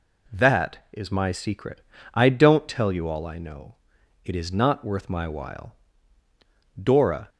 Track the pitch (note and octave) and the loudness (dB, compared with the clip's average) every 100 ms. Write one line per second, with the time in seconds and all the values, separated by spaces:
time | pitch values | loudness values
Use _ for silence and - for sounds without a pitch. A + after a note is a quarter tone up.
0 | _ _ _ G2 C3 G#2+ D#2 - _ - | _ _ _ 2 2 4 -2 -8 _ -14
1 | G2 G2 F#2+ F2+ - G2+ - - _ - | -6 -2 -2 -4 -6 -8 -10 -16 _ -20
2 | - - B2+ B2+ D3+ D#3 D3+ - G#2 F2+ | -6 4 4 8 6 6 0 -2 -2 -2
3 | E2 D#2 E2 E2 E2 D2 F2 _ _ _ | -4 -6 -8 -12 -12 -14 -18 _ _ _
4 | _ _ - F2+ E2 F#2+ C3 C3+ A2 G2 | _ _ -8 -6 -4 0 0 0 -4 -8
5 | - F2 E2 D2+ C2+ - - _ _ _ | -6 -6 -6 -8 -12 -14 -18 _ _ _
6 | _ _ _ _ _ _ _ - F#2+ C3+ | _ _ _ _ _ _ _ -4 2 4
7 | A2+ C#2+ - | 4 -2 -8